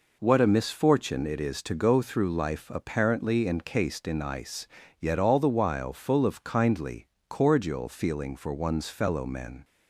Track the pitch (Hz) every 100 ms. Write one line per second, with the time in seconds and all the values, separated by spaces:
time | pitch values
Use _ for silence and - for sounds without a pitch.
0 | _ _ 107 131 117 104 - - 156 143
1 | - 67 76 73 73 67 - 82 107 131
2 | 123 - 95 82 78 78 - - - -
3 | 107 117 110 117 107 87 - 123 78 -
4 | - 80 71 67 - - - - - _
5 | 80 80 101 135 143 113 98 71 65 73
6 | - 139 120 - - 117 117 95 69 58
7 | _ _ _ - 139 151 87 67 62 -
8 | 90 73 69 67 78 71 82 80 - -
9 | 101 78 65 65 62 64 - _